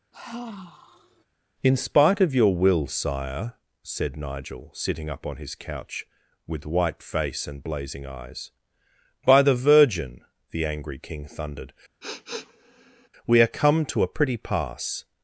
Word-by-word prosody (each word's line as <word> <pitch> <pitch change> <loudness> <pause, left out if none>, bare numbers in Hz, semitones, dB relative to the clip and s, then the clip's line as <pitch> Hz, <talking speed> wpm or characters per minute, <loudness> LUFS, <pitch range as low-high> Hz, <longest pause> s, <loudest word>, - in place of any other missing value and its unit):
"In 130 0 +5
spite 145 +9 +4
of 165 -9 +3
your 105 -6 +5
will, 90 -4 +3
sire," 70 - -4 0.3
said - - -4
Nigel, 70 -4 -9
sitting 75 0 -4
up 75 - -8
on - - -6
his - - -8
couch, - - -8 0.4
with 80 -3 -7
white 85 +1 -1
face - - -3
and 70 -1 -11
blazing 70 -2 -6
eyes. 65 -2 -10 0.7
"By 135 +1 +9
the 140 -2 +4
Virgin!" 125 - +5 0.3
the 80 -1 -2
angry 75 -3 -5
King 75 -2 -10
thundered, 75 -1 -9 1.5
"we 120 0 +7
are 115 - +8
come 150 +5 +2
to - - 0
a - - +3
pretty 130 -5 0
pass! 75 - -4
80 Hz, 130 wpm, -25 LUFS, -, 1.5 s, By